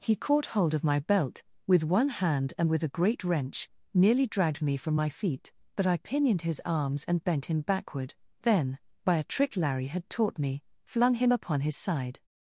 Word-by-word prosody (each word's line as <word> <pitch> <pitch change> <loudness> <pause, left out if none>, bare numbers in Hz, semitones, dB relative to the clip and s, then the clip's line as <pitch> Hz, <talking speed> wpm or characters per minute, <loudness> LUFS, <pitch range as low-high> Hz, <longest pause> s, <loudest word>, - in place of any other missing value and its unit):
He 220 +2 +3
caught 290 +7 +1
hold 180 -8 +1
of 155 0 -1
my 145 -2 +3
belt 160 -2 0 0.2
with 180 -4 +5
one 190 - +3
hand 150 - -1
and 165 -1 +2
with 160 -1 +1
a 160 - 0
great 185 - 0
wrench 155 -7 -2 0.2
nearly 220 +8 +5
dragged 180 - 0
me 145 -2 0
from 155 +3 -2
my 155 0 +1
feet, 150 -3 -5 0.2
but 195 - 0
I 180 -1 +3
pinioned 245 - +1
his 165 -2 -2
arms 145 -4 -1
and 175 -1 0
bent 155 -7 -1
him 160 -2 -1
backward, 145 -6 -3 0.3
then, 155 - +2 0.3
by 180 -3 +3
a 155 - -1
trick 275 - 0
Larry 135 -5 0
had 175 +4 -6
taught 220 -6 0
me, 140 0 -3 0.2
flung 245 +1 +3
him 245 +1 +4
upon 155 - -1
his 150 +1 0
side. 135 -9 -2
165 Hz, 205 wpm, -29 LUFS, 145-200 Hz, 0.3 s, with